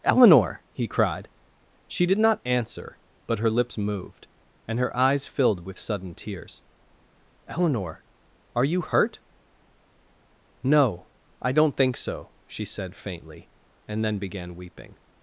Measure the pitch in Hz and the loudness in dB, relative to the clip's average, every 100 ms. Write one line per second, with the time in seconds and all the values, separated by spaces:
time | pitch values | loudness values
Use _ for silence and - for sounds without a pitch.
0 | 143 226 240 139 85 58 _ - 117 - | 2 6 8 8 6 -8 _ -6 -4 2
1 | 98 82 - _ _ _ _ _ _ - | 0 0 -12 _ _ _ _ _ _ -2
2 | 175 202 220 208 123 123 113 - - - | 0 2 2 0 0 -2 -2 -8 -12 -16
3 | _ _ - 110 113 113 120 - 104 101 | _ _ -4 0 2 2 0 -2 -2 -4
4 | - - - _ _ _ - 117 127 123 | -8 -16 -20 _ _ _ -6 -2 -2 2
5 | 131 143 - - 123 95 90 92 - 101 | 2 0 -4 2 2 2 -6 -12 -6 -6
6 | 92 82 - 92 - - _ _ _ _ | -6 -10 -10 -10 -12 -20 _ _ _ _
7 | _ _ _ _ - - 170 123 87 - | _ _ _ _ -10 0 0 0 -2 -8
8 | _ _ _ _ _ 120 139 180 - 123 | _ _ _ _ _ 0 0 0 0 2
9 | 240 - _ _ _ _ _ _ _ _ | 2 -4 _ _ _ _ _ _ _ _
10 | _ _ _ _ _ _ 127 151 127 85 | _ _ _ _ _ _ 0 4 2 -2
11 | - _ _ _ 123 139 151 135 131 120 | -16 _ _ _ -2 2 0 2 0 0
12 | - 80 - _ _ - 107 - 92 90 | -6 -8 -10 _ _ -10 -8 -6 -8 -8
13 | 101 90 80 80 - _ _ _ - 110 | -10 -10 -12 -18 -18 _ _ _ -8 -2
14 | 110 104 95 95 90 87 90 - 53 107 | -2 -2 -6 -8 -10 -10 -14 -14 -18 -20
15 | _ _ | _ _